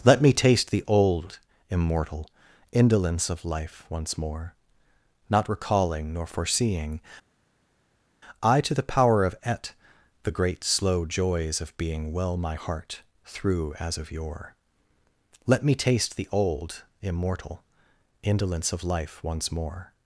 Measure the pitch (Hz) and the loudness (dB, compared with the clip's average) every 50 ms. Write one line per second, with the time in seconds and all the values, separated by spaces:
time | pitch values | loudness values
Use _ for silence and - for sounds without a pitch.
0 | - 120 131 120 147 139 127 - - 127 123 - - - - 101 - - 107 104 | 8 8 8 8 8 6 6 6 6 6 6 6 2 0 -2 -2 0 4 4 6
1 | 101 98 87 82 78 - - - _ _ _ _ _ _ 98 87 85 82 82 80 | 6 4 2 0 -4 -8 -16 -20 _ _ _ _ _ _ 0 0 2 2 2 0
2 | 78 - 76 78 76 - _ _ _ _ _ _ _ _ - 120 120 120 110 104 | -2 -4 -6 -12 -12 -12 _ _ _ _ _ _ _ _ 2 4 6 6 6 4
3 | 90 82 85 85 - - 90 82 - 85 80 78 78 80 - - - _ 85 82 | 2 0 -2 -2 -4 -4 -6 -6 -6 -6 -6 -4 -6 -8 -12 -18 -14 _ -8 -8
4 | 78 - - - 78 78 76 80 82 87 _ _ _ _ _ _ _ _ _ _ | -6 -6 -6 -6 -6 -6 -6 -8 -10 -12 _ _ _ _ _ _ _ _ _ _
5 | _ _ _ _ _ - 104 107 107 - 107 - - - 107 98 95 85 82 78 | _ _ _ _ _ 2 2 2 2 0 -6 -6 -2 0 2 2 2 2 -2 -4
6 | 76 78 80 85 82 - - - 85 - - - 123 113 95 82 78 76 78 78 | -6 -6 -6 -6 -8 -6 -6 -6 -2 -2 0 0 0 0 0 -2 -4 -6 -8 -10
7 | _ - - - _ _ _ _ _ _ _ _ _ _ _ _ _ _ _ _ | _ -16 -20 -20 _ _ _ _ _ _ _ _ _ _ _ _ _ _ _ _
8 | _ _ _ _ - - - _ - 110 127 147 - - 147 135 - - - 135 | _ _ _ _ -20 -20 -14 _ 2 2 2 2 2 0 -4 -4 -4 0 2 4
9 | 127 120 110 104 95 92 - - - 120 117 - - - - _ _ _ _ _ | 4 6 6 4 4 2 0 -4 -6 -6 -6 -6 -8 -16 -16 _ _ _ _ _
10 | _ _ _ _ _ 104 80 - 90 90 87 - - - - - 98 95 92 87 | _ _ _ _ _ -6 -2 0 0 0 -2 -4 -4 -4 -2 0 2 2 2 0
11 | 85 80 - - 92 92 87 85 82 80 78 - 82 - _ - 87 80 80 78 | -2 -2 -2 -2 0 0 0 0 -2 -2 -4 -6 -8 -10 _ -6 -4 -4 -4 -4
12 | 78 78 80 87 92 90 87 87 87 80 80 76 - - 85 78 - - - - | -6 -4 -4 -2 -2 -2 -2 -4 -4 -4 -6 -6 -6 -6 -8 -8 -8 -14 -18 -18
13 | _ _ _ _ _ - - - - 98 92 87 78 76 71 - 82 82 82 87 | _ _ _ _ _ -18 -14 -4 0 0 0 0 -2 -6 -6 -8 -6 -6 -6 -8
14 | 80 - 85 80 80 78 76 - - - _ _ _ _ _ _ _ _ _ _ | -8 -10 -8 -8 -8 -8 -8 -12 -14 -18 _ _ _ _ _ _ _ _ _ _
15 | _ _ _ _ _ _ _ _ _ - 127 123 - 147 135 - - 123 127 110 | _ _ _ _ _ _ _ _ _ 2 2 2 4 0 0 2 2 2 2 2
16 | - - - - 95 - - 101 101 90 78 71 80 82 - - - _ _ _ | 0 -4 -6 -8 -8 -2 0 0 2 0 0 -2 -6 -10 -12 -16 -18 _ _ _
17 | - 98 85 87 90 92 87 - - - 87 - _ _ _ _ _ _ _ _ | -6 -6 -4 -2 -2 -4 -4 -6 -8 -14 -14 -16 _ _ _ _ _ _ _ _
18 | _ _ _ _ - 104 104 98 101 92 87 82 82 - - 85 - 87 90 85 | _ _ _ _ -2 0 0 2 0 -2 -2 -2 -4 -4 -4 -4 -4 -4 -4 -4
19 | 78 - - - - 82 80 82 - - - 82 80 76 85 90 92 - _ _ | -4 -8 -12 -8 -6 -6 -4 -4 -4 -4 -4 -4 -6 -6 -8 -10 -14 -16 _ _
20 | _ | _